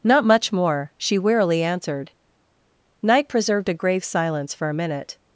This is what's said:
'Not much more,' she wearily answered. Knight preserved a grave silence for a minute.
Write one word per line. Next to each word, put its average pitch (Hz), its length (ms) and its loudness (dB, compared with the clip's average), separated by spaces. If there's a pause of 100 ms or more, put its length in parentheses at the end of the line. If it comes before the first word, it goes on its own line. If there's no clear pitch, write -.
'Not 247 220 4
much 220 260 2
more,' 160 460 -2
she - 200 -2
wearily 185 460 2
answered. 160 480 -4 (920)
Knight 247 260 2
preserved 208 400 0
a 185 40 -2
grave 185 300 -2
silence 160 500 -4
for 156 160 -4
a 151 40 -4
minute. 151 440 -6 (180)